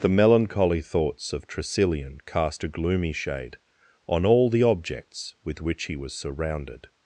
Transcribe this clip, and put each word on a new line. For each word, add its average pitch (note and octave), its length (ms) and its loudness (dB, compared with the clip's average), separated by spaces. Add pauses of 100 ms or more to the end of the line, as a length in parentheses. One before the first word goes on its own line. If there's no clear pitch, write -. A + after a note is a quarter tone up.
The F#2+ 80 2
melancholy G2+ 720 4
thoughts - 500 -2
of - 140 -8
Tressilian D2 800 -2
cast D#2 380 -2
a - 40 -6
gloomy E2 460 -2
shade C2 440 -8 (500)
on E2+ 180 2
all B2 240 6
the A#2 140 4
objects E2+ 800 -2
with D#2 180 -8
which D#2+ 220 -4
he E2 120 -8
was C#2 160 -10
surrounded. D2 760 -8 (180)